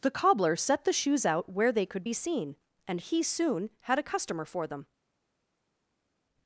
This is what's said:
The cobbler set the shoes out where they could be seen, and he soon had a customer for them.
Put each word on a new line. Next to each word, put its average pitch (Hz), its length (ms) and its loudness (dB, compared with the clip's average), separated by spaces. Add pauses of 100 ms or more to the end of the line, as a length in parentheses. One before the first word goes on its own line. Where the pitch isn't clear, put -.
The 269 100 2
cobbler 196 440 4
set 269 300 2
the 370 80 2
shoes 277 340 2
out 165 240 0
where 214 200 2
they 214 140 2
could 185 180 -8
be 226 120 -6
seen, 190 420 -2 (320)
and 175 140 -4
he 330 200 -2
soon 240 500 0 (120)
had 262 160 0
a 294 40 -4
customer 180 420 -4
for 170 200 -6
them. 143 220 -10 (1600)